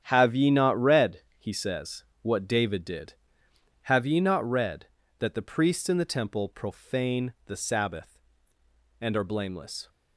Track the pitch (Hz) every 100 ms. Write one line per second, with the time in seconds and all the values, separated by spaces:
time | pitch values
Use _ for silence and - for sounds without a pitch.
0 | - 127 123 123 143 139 135 113 131 151
1 | 110 87 _ _ - 98 101 85 80 -
2 | _ _ 113 110 98 117 117 98 85 82
3 | 80 _ _ _ _ _ _ _ - 131
4 | 131 160 190 190 117 123 107 76 - _
5 | _ _ 110 - - - 160 165 - 180
6 | 165 139 104 107 101 - 104 - - 127
7 | 127 123 123 - - 101 - 110 101 82
8 | - _ _ _ _ _ _ _ _ _
9 | 113 107 92 107 98 90 73 - - _
10 | _